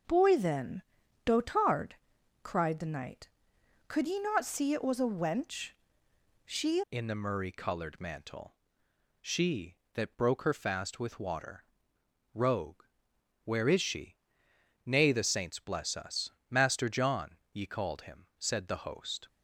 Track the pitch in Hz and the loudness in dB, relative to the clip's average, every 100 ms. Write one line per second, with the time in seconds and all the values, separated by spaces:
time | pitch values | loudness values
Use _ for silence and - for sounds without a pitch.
0 | - 339 392 339 180 139 123 185 _ _ | 4 6 8 8 4 0 -4 -10 _ _
1 | _ _ - 233 240 415 403 - - - | _ _ 2 2 4 2 4 2 -2 -14
2 | _ _ _ _ - 190 165 160 160 151 | _ _ _ _ -4 0 0 0 -4 -6
3 | 127 - - _ _ _ _ _ _ 302 | -8 -14 -20 _ _ _ _ _ _ -2
4 | 294 392 415 427 254 - 277 294 262 247 | 0 -2 0 0 -2 -2 0 0 0 0
5 | 247 190 165 196 320 - - _ _ _ | -2 0 0 0 -4 -10 -12 _ _ _
6 | _ _ _ _ - - 302 339 403 120 | _ _ _ _ -10 -4 0 0 0 -4
7 | 113 107 101 101 92 - - 87 80 - | -4 -2 -2 -2 -2 -4 -4 -2 -4 -8
8 | 90 69 - - - _ _ _ _ _ | -8 -8 -12 -14 -14 _ _ _ _ _
9 | _ _ - - 175 127 85 _ _ - | _ _ -6 0 0 0 -8 _ _ -6
10 | 107 - 120 - 151 143 104 95 98 - | -6 2 2 4 0 0 -2 -2 -4 -6
11 | 117 - 95 80 - 92 _ _ _ _ | -8 -4 -4 -4 -6 -16 _ _ _ _
12 | _ _ _ 110 127 113 76 - - _ | _ _ _ 0 2 2 -4 -14 -20 _
13 | _ _ _ _ - 113 117 185 - - | _ _ _ _ -4 2 4 4 2 -4
14 | - _ _ _ _ _ _ _ - 131 | -10 _ _ _ _ _ _ _ 0 4
15 | 151 117 98 107 85 - - 85 - - | 6 4 2 0 -4 -10 -6 -4 -4 -8
16 | - - - _ _ 123 135 - 123 127 | -6 -8 -8 _ _ 2 4 2 0 2
17 | 131 120 78 - _ 101 98 - 92 78 | 0 0 -6 -16 _ -8 -6 -4 -4 -4
18 | - 73 87 _ - 113 90 90 - - | -12 -20 -20 _ -4 -4 -2 -6 -6 -10
19 | - - - _ | -8 -10 -12 _